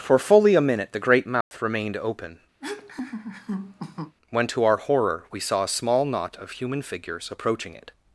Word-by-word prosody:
For 130 Hz, -, +5 dB
fully 205 Hz, +7 st, +7 dB
a 165 Hz, -, +7 dB
minute 120 Hz, -8 st, -1 dB
the 110 Hz, -1 st, -6 dB
great 125 Hz, -1 st, +5 dB
mouth 120 Hz, -1 st, -4 dB
remained 110 Hz, -2 st, -3 dB
open, 100 Hz, -7 st, -7 dB, 1.9 s
when 120 Hz, 0 st, 0 dB
to 120 Hz, -3 st, 0 dB
our 110 Hz, -1 st, +5 dB
horror 140 Hz, +4 st, 0 dB
we -, -, -10 dB
saw 95 Hz, -, -1 dB
a 95 Hz, -, -4 dB
small 120 Hz, +6 st, +1 dB
knot 135 Hz, -3 st, -5 dB
of -, -, -15 dB
human 135 Hz, +3 st, -6 dB
figures 85 Hz, -5 st, -9 dB
approaching -, -, -5 dB
it. -, -, -21 dB
120 Hz, 170 wpm, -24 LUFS, 105-130 Hz, 1.9 s, fully